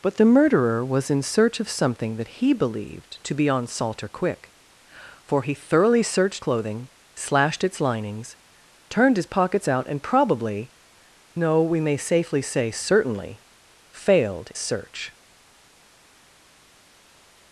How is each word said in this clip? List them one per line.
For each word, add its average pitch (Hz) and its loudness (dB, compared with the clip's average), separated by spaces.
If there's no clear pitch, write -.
But - -2
the 220 6
murderer 220 4
was 135 -2
in 139 2
search 220 0
of 214 -4
something 117 -2
that 110 -10
he 269 2
believed 110 -6
to - -6
be 147 0
on 127 0
Salter 110 -6
Quick, - -6
for 143 0
he 139 -4
thoroughly 220 2
searched 196 -2
clothing, 113 -4
slashed 143 0
its 185 -4
linings, 113 -4
turned 247 4
his 165 -2
pockets 185 0
out 131 0
and 147 -6
probably, 120 0
no, 160 2
we 165 0
may 147 0
safely 165 0
say 120 -2
certainly, 107 -2
failed 107 0
search. - -10